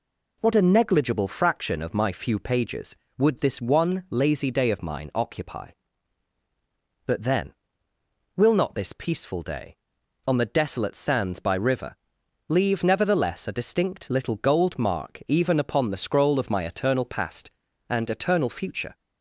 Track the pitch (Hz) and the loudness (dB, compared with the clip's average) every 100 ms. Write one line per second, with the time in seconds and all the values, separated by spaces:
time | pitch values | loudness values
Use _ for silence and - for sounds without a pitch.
0 | _ _ _ _ 226 214 180 202 233 170 | _ _ _ _ 2 4 6 4 4 2
1 | 123 104 98 - 175 - - 82 82 104 | 2 0 -2 0 0 0 -4 -4 -2 -2
2 | 107 - - 107 - 123 117 55 - - | -2 -2 -4 -4 -2 -2 -2 -6 -8 -12
3 | _ - 143 127 143 - 120 151 170 185 | _ 0 0 2 -2 0 0 2 2 -2
4 | 180 120 147 147 135 127 123 101 82 69 | -4 0 2 2 0 0 0 -2 -4 -6
5 | 73 - 120 - - - 50 _ _ _ | -6 -4 -4 -6 -10 -10 -14 _ _ _
6 | _ _ _ _ _ _ _ _ _ _ | _ _ _ _ _ _ _ _ _ _
7 | - 123 107 127 69 _ _ _ _ _ | -2 -2 0 -2 -2 _ _ _ _ _
8 | _ _ _ - 220 214 139 - 95 - | _ _ _ 2 4 4 0 -2 -4 -4
9 | - 160 - 90 82 69 - - _ _ | -2 -2 -2 -6 -6 -8 -10 -20 _ _
10 | _ _ - 127 117 156 151 - 104 - | _ _ -2 0 2 0 0 -2 -2 0
11 | - 127 95 90 101 95 117 127 69 - | 0 0 0 -2 -2 0 0 -2 -6 -14
12 | _ _ _ _ - 165 196 196 175 185 | _ _ _ _ -2 0 2 2 2 4
13 | 202 196 90 85 - 98 - - 185 185 | 4 2 0 -2 -4 -2 0 0 -2 -4
14 | - 127 127 110 135 156 175 - 107 85 | -2 -2 0 -2 2 2 2 0 -2 -2
15 | - - - 156 175 156 139 147 120 95 | -6 -16 0 2 4 0 2 0 0 -2
16 | - 143 143 139 123 101 85 - 131 127 | 0 2 4 2 0 -2 -2 -2 0 0
17 | 123 - 82 - - _ _ _ _ 120 | -2 -4 -4 -4 -8 _ _ _ _ -4
18 | 113 110 - 180 123 - - - - - | -2 -2 0 0 0 -4 -6 -6 -10 -14
19 | _ _ | _ _